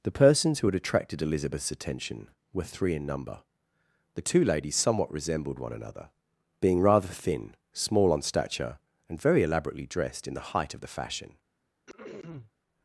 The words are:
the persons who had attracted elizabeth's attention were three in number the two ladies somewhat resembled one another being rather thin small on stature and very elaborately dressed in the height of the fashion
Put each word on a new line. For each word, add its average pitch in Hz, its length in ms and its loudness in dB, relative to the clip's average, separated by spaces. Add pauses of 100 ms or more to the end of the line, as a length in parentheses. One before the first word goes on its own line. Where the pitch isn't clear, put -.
the 101 80 0
persons 143 480 6
who 117 80 2
had 95 100 4
attracted - 460 -2
elizabeth's 73 500 -2
attention 64 580 -8 (240)
were 87 100 -4
three 90 320 -2
in 73 100 -4
number 67 380 -6 (720)
the 85 80 -8
two 175 220 4
ladies 76 320 0
somewhat 110 360 2
resembled 76 480 -4
one 58 140 -8
another 55 360 -14 (520)
being 90 180 6
rather 101 280 6
thin 62 480 -6 (160)
small 101 400 4
on 73 100 2
stature - 560 -4 (300)
and 82 120 -8
very 147 220 4
elaborately 76 440 -2
dressed 69 420 -6
in 67 60 -8
the 69 60 -8
height - 340 -4
of - 100 -14
the - 60 -14
fashion - 480 -10 (1500)